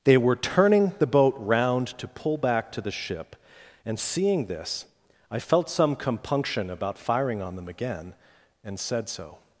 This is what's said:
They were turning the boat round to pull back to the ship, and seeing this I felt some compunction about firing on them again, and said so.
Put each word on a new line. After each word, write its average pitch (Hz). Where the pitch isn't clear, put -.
They 131
were 123
turning 202
the 147
boat 135
round 120
to -
pull -
back 120
to 123
the 101
ship, -
and 110
seeing 180
this 82
I 110
felt 170
some 147
compunction 123
about 95
firing 120
on 90
them 90
again, 90
and 98
said 117
so. -